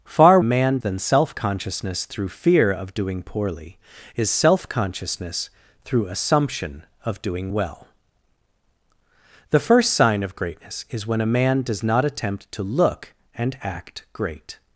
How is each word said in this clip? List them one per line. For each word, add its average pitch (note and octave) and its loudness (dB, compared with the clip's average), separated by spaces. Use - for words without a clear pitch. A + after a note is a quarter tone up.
Far F3+ 8
man B2+ 2
than G2 -4
self D3 0
consciousness F#2+ -4
through G2 -6
fear D3+ 2
of F#2 -6
doing F#2 -4
poorly E2 -6
is A2+ -2
self - 2
consciousness F#2 -6
through A2+ 0
assumption F#2+ -2
of G#2+ -6
doing F#2 -4
well. G2 -6
The D3 4
first A#3 4
sign G#2+ 4
of F#2 -8
greatness - -8
is G#2+ -8
when A2+ 0
a A2 0
man B2+ 2
does A#2 -4
not A#2 2
attempt G#2 -6
to G2+ -6
look A#2 -2
and B2+ -4
act - -10
great. D#2+ -8